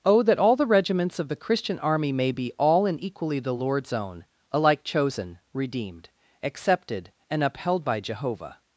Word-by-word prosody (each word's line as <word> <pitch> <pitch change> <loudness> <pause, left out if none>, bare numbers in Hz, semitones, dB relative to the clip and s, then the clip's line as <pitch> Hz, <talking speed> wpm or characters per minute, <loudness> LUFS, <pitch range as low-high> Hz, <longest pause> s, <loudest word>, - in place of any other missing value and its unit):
Oh 210 +5 +7
that 225 -3 +5
all 220 +5 +7
the 295 +2 +2
regiments 185 - +2
of 160 -5 -3
the 150 - -4
Christian 210 -3 -1
army 155 -2 +1
may 130 0 +1
be 125 -1 -4
all 165 +7 +5
and 175 -6 -2
equally 165 -7 -4
the 130 -1 -3
Lord's 130 +2 -2
own, 95 -6 -6 0.3
alike 150 0 +4
chosen, 130 - -2
redeemed, 120 -10 -6 0.3
accepted, - - -1 0.2
and 155 -1 0
upheld 165 +6 -1
by 110 -6 -1
Jehovah. 95 - -7
145 Hz, 170 wpm, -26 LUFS, 130-180 Hz, 0.3 s, Oh